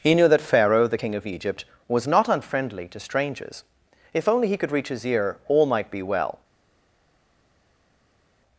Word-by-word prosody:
He 155 +2 +5
knew 170 0 +7
that 155 -1 +6
Pharaoh, 110 +3 +4
the 115 - -2
King 110 -2 -4
of 105 +1 -9
Egypt, 90 -6 -6 0.2
was 120 +2 -1
not 210 +9 +4
unfriendly 130 - -3
to 100 +4 -16
strangers. 135 +5 -5 0.5
If 165 +5 -1
only 230 +1 +3
he 200 0 -1
could 145 - -4
reach 145 -1 -2
his 125 -4 -8
ear 120 -5 -1
all 150 +1 +5
might 110 -6 -2
be 100 -1 -8
well. 100 +2 -3
125 Hz, 170 wpm, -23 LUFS, 105-155 Hz, 0.5 s, knew